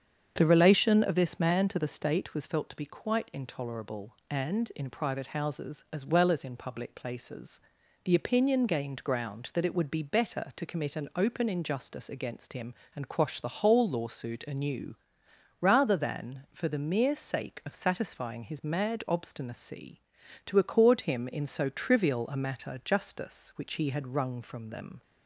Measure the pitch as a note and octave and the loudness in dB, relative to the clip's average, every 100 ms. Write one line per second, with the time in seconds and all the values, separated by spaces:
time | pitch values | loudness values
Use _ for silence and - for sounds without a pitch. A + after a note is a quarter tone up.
0 | _ _ _ - D#3+ E3+ F3 G3+ - G#3+ | _ _ _ 0 6 8 8 8 6 4
1 | - E3+ F3 - E3 F3 G3 F3 D#3 - | 4 2 0 2 2 2 2 0 -2 -2
2 | D3+ E3 - D#3 - D#3 - - D3 - | -2 -2 -2 -8 -2 -4 -4 -10 -10 -8
3 | A3 A3 - C#3+ C3 - A#2+ A2+ G#2 G#2+ | -4 -4 -4 -10 -10 -8 -6 -6 -6 -8
4 | G#2 _ _ C#3+ C3+ G#3 A#3 - C3+ - | -10 _ _ -4 -2 -2 -4 -6 -8 -4
5 | C#3+ C3+ C3 D3+ D3 C#3+ B2 D3+ _ D3+ | -4 -4 -4 -2 -2 -4 -10 -12 _ -10
6 | C3+ E3+ F3+ E3 C3 B2 - A#2+ B2 - | 2 4 6 2 -2 -8 -8 -8 -10 -8
7 | B2 B2 - C3 B2 - _ _ _ _ | -8 -8 -10 -12 -12 -18 _ _ _ _
8 | - F3 - B3 C4+ C4 A#3+ D#3 C#3 C3+ | 2 2 4 4 4 2 2 0 -2 -6
9 | - B2 A#2 G#2 A#2+ E3+ E3+ F#3 D3+ D#3+ | -2 0 -2 -8 -4 -2 0 0 0 -2
10 | C#3+ G#3+ A#3 - - - E3 E3+ D3 D#3+ | 0 0 0 -6 -8 -10 -8 -4 -4 -4
11 | C#3+ - G#3+ - A#3 F3+ D#3 C3+ - C3 | -6 -2 -2 0 -2 -2 -2 -4 -4 -10
12 | - B2+ B2+ A#2 - B2+ A#2 - - - | -10 -6 -6 -8 -12 -10 -10 -12 -16 -12
13 | C#3 - D#3 - B2 - G#3+ A#3 A3+ B2 | -6 0 0 0 -8 0 4 6 4 0
14 | A#2 - A#2 A#2 - C#3 C#3+ B2 F#2+ - | -4 -6 -6 -6 -6 -4 -2 -4 -8 -12
15 | _ _ _ _ _ _ F3+ A#3+ B3+ F3+ | _ _ _ _ _ _ 4 4 4 2
16 | C3 A#2 A#2+ C3 - - D#3+ C#3+ D3+ G3 | 0 -4 -10 -12 -16 -6 -4 -2 0 2
17 | C4 D4 - C3+ - - - - F#3 F#3 | 2 0 -4 -4 -4 -10 -12 -2 0 0
18 | A3+ - A#2+ A#2 A2 D3+ D3+ E3+ G#3+ A3+ | -4 -6 -6 -6 -8 -6 -4 -2 -2 -4
19 | - E3+ - - B2+ - - - C2+ - | -2 -2 -2 -8 -8 -8 -10 -12 -14 -20
20 | _ _ - - - G3 - - A3+ B3 | _ _ -20 -18 2 4 6 8 8 8
21 | - B2 B2 D3+ C#3+ - C#3 - - B3 | 2 -2 -2 -4 -4 0 -2 -2 4 4
22 | E3 B2 A#2 C#3 C3+ C3 - C3 - G3 | 6 2 -2 -2 -2 -4 -8 -8 0 0
23 | - - - - - - C#3+ - D3 C#3 | 0 -6 -8 -10 -12 -10 -8 -2 -2 -2
24 | B2+ C#3 C3 B2 - A#2+ A2 G2+ G2 - | -2 -2 -2 -6 -8 -12 -10 -10 -10 -14
25 | _ _ | _ _